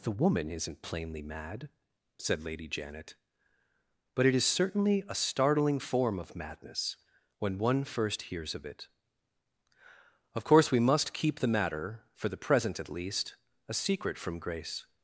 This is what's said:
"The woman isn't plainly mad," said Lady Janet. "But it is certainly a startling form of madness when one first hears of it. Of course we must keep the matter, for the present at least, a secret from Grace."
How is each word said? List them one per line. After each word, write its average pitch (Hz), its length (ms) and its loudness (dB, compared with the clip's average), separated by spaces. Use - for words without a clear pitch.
"The 117 80 0
woman 104 380 2
isn't 82 320 -6
plainly 80 400 -6
mad," 78 480 -8
said 80 260 -2
Lady 80 240 -8
Janet. 76 480 -10
"But 127 100 4
it 131 80 8
is 127 120 2
certainly 202 640 2
a 98 80 -8
startling 147 640 2
form 123 400 0
of - 180 -8
madness - 600 -8
when 98 200 -2
one 127 260 2
first 110 380 -2
hears 80 320 -8
of 73 100 -10
it. 73 240 -14
Of 110 100 -4
course 156 280 8
we 123 80 6
must 131 340 4
keep 156 260 0
the 123 80 2
matter, 98 560 -2
for - 140 -4
the 95 100 -4
present 113 420 2
at 78 80 -8
least, 90 480 -6
a 110 60 -6
secret - 440 -2
from 85 200 -6
Grace." 82 480 -8